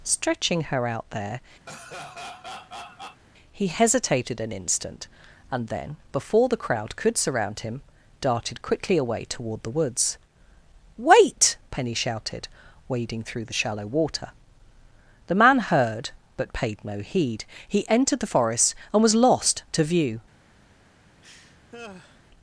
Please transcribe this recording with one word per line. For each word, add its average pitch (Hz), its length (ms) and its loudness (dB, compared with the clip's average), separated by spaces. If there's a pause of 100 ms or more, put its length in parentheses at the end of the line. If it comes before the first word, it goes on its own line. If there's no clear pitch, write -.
Stretching - 600 0
her 127 240 -2
out 113 240 -6
there, 107 300 -6 (2000)
he 196 160 -2
hesitated 160 720 2
an 110 120 -6
instant, 92 540 -6 (440)
and 120 180 -4
then 107 280 -8 (160)
before 226 360 2
the 240 80 0
crowd 110 400 -6
could 233 200 0
surround 107 440 -2
him, 113 220 -8 (380)
darted 120 420 -2
quickly - 340 0
away 117 280 -2
toward 110 380 -8
the 113 80 -8
woods. 139 480 -2 (800)
"Wait!" 330 600 6 (140)
Penny 120 240 -4
shouted, - 540 -6 (400)
wading 113 340 -4
through 113 220 -8
the - 80 -12
shallow 104 340 -4
water. 143 460 -2 (960)
The 175 80 2
man 247 240 8
heard, 123 500 0 (260)
but 123 160 -6
paid - 320 -4
no 104 140 -6
heed. 117 460 -2 (240)
He 202 200 0
entered 247 300 2
the 208 80 -4
forest 117 500 2 (200)
and 214 80 6
was 220 120 6
lost 233 480 4 (100)
to 160 120 2
view. 147 360 0 (2250)